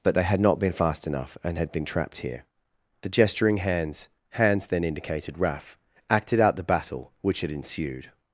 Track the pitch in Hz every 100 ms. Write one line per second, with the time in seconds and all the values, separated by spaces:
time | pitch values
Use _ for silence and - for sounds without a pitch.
0 | 98 80 87 95 101 85 98 87 85 78
1 | 78 69 65 - 85 85 82 82 76 87
2 | - - 69 62 _ _ _ _ _ _
3 | 92 107 107 - 110 104 95 87 78 73
4 | - _ _ - 110 101 - 87 85 76
5 | - 78 - 76 87 71 - - _ _
6 | - 107 - 113 107 90 87 87 - 65
7 | - _ 98 92 82 73 - - 73 65
8 | - _ _